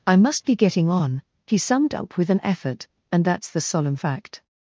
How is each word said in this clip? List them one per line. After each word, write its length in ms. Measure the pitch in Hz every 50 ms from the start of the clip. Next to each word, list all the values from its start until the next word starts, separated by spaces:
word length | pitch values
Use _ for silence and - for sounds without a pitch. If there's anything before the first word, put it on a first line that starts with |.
| _
'I 80 | 196 185
must 300 | 185 208 277 302 - _
be 100 | - 247
getting 340 | - 214 185 - 190 165 165
on,' 320 | 180 185 156 131 131 135 _ _ _ _ _
he 120 | - 220 196
summed 360 | - - 254 269 302 294 -
up 220 | - - - -
with 140 | 175 175 165
an 100 | 190 196
effort, 460 | - 202 185 - - 135 123 113 - _ _ _ _ _
'and 120 | - 175 170
that's 260 | 180 175 - - -
the 100 | - 165
solemn 360 | - - - 165 147 143
fact. 500 | 139 135 - 156 135 208 _ - - - _ _ _ _